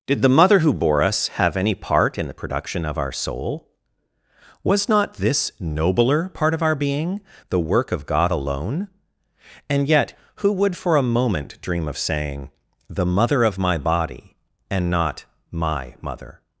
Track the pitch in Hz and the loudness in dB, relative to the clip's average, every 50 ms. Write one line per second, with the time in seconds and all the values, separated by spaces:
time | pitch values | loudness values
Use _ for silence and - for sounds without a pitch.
0 | _ - 139 117 110 131 131 147 175 190 208 185 156 160 104 76 82 78 76 73 | _ -2 0 2 4 4 6 6 6 6 6 4 4 2 2 2 2 2 4 4
1 | 78 98 107 - - - - - 98 85 80 95 92 110 98 - - - - 78 | 2 2 0 -2 -6 -6 -2 0 0 2 2 0 0 0 -2 -2 -2 2 2 2
2 | 101 135 - - 85 69 67 - - 71 67 73 - - - 90 82 78 73 78 | 2 2 0 -4 -6 -6 -6 -8 -8 -6 -6 -6 -6 -6 -6 -4 -4 -2 -4 -4
3 | 69 67 67 - - 78 62 62 69 98 139 165 _ _ _ _ _ _ _ _ | -4 -4 -6 -6 -6 -6 -6 -4 -4 -6 -6 -8 _ _ _ _ _ _ _ _
4 | _ _ _ _ _ _ _ _ - - - _ _ - 196 202 - - 214 208 | _ _ _ _ _ _ _ _ -20 -20 -20 _ _ 0 0 2 2 2 2 2
5 | 202 - - - 92 110 143 - - - _ _ 95 80 76 76 80 90 92 98 | 2 0 -4 -2 0 0 0 0 -4 -6 _ _ -6 -4 -2 2 2 2 4 4
6 | 117 123 143 156 175 185 _ - 151 156 160 151 165 156 156 135 147 143 139 143 | 4 4 2 0 -2 -4 _ -2 -2 -2 0 0 0 -2 0 0 -2 -2 -2 -2
7 | 160 175 196 208 _ _ - - _ _ - 90 82 78 95 117 131 - 90 78 | -4 -4 -6 -6 _ _ -20 -20 _ _ -2 -2 0 2 2 0 2 0 -4 -6
8 | 71 - 78 78 85 85 90 76 69 69 69 69 78 98 131 170 202 - _ _ | -2 -2 0 0 2 2 0 -2 -2 -2 -4 -4 -4 -4 -4 -4 -6 -8 _ _
9 | _ _ _ _ _ _ _ _ _ - - - _ - 143 139 143 135 156 143 | _ _ _ _ _ _ _ _ _ -20 -20 -20 _ -2 -2 0 2 4 4 2
10 | 117 - - _ _ _ _ - - 202 208 180 202 202 175 - - 180 165 147 | 2 0 -6 _ _ _ _ 0 0 0 2 2 0 0 0 -2 0 2 2 4
11 | 131 123 117 120 131 120 95 78 69 - - - - 92 87 85 80 76 71 - | 2 2 2 2 2 2 0 -2 -4 -8 -14 -12 -6 -4 -2 -2 -2 -4 -4 -6
12 | - - 80 76 76 73 71 69 71 69 _ _ _ _ _ _ _ _ 82 98 | -4 -2 -2 -2 -2 -4 -6 -8 -10 -12 _ _ _ _ _ _ _ _ -4 -2
13 | 92 87 90 95 113 120 147 127 117 110 92 95 95 90 87 78 71 82 82 85 | 0 0 2 2 2 2 2 2 2 0 0 0 0 0 0 0 0 0 0 0
14 | 82 71 65 - - - _ _ _ _ _ _ _ _ 101 95 90 87 90 87 | -2 -4 -8 -14 -18 -20 _ _ _ _ _ _ _ _ -2 -2 0 0 0 0
15 | 82 76 73 - - _ _ _ _ _ - 82 82 80 78 69 65 62 - - | 0 -2 -4 -8 -18 _ _ _ _ _ -6 -2 -2 -2 -2 -4 -6 -10 -14 -10
16 | - 71 64 - 64 57 - _ _ _ _ _ | -8 -8 -8 -8 -12 -16 -18 _ _ _ _ _